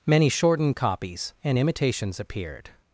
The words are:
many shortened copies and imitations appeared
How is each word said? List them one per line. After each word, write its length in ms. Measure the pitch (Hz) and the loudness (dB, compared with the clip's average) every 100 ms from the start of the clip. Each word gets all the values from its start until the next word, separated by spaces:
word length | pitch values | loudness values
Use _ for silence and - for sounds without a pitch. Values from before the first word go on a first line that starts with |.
many 240 | - 151 147 | 4 4 4
shortened 460 | - 170 160 151 | 4 2 4 0
copies 600 | 127 117 92 92 87 - _ | 0 -2 -2 -8 -10 -12 _
and 160 | 147 123 | -2 0
imitations 600 | 147 - 135 - 101 90 | 0 0 -2 -2 -6 -8
appeared 500 | - 104 82 71 - _ _ | -10 -8 -10 -12 -20 _ _